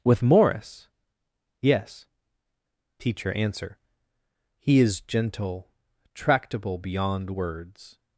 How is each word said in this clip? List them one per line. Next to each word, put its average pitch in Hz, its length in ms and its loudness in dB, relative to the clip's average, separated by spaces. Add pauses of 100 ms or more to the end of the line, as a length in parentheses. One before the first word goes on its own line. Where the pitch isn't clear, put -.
"With 123 180 4
Morris 123 640 2 (720)
yes," 127 460 -2 (920)
Teacher 104 340 -4
answer. 104 440 -6 (800)
"He 139 200 4
is 110 220 2
gentle 104 680 -6 (440)
tractable 107 640 -2
beyond 95 540 -4
words." 90 720 -10 (180)